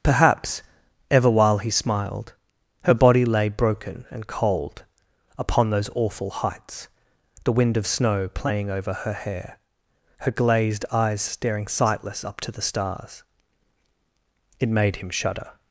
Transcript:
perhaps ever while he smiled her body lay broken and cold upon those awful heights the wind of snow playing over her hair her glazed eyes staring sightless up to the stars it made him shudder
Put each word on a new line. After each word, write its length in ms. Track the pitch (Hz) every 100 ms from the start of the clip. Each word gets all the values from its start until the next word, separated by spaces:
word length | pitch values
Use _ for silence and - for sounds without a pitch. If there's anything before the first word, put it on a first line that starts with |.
perhaps 600 | - 127 160 - - - - _ _ _ _
ever 180 | 131 123
while 300 | 110 107 104
he 100 | 110
smiled 640 | - 123 104 101 101 107 _ _ _ _ _
her 100 | -
body 300 | 117 127 123
lay 260 | 120 110 107
broken 560 | 104 113 107 - - -
and 160 | 113
cold 580 | 110 - 110 90 73 - - _ _ _ _ -
upon 320 | 123 - 110
those 200 | 104 101
awful 360 | 120 110 - 101
heights 580 | - 104 - - - - _ _ _ _ -
the 80 | -
wind 260 | 117 120 110
of 80 |
snow 420 | 101 - 120 101 95
playing 420 | - 113 104 101
over 240 | 98 95
her 200 | 92 113
hair 460 | 101 104 92 90 - _ _ _ _ _ _
her 140 | -
glazed 540 | 120 120 113 110 104 -
eyes 300 | 113 110 107
staring 460 | - - 120 107 104
sightless 560 | - 113 104 101 -
up 180 | 101 -
to 100 | -
the 100 | -
stars 640 | - 110 95 - - - _ _ _ _ _ _ _ _ _ _ _ _ _ _
it 100 | 120
made 280 | 110 104 -
him 120 | 92
shudder 420 | - - 92 - - _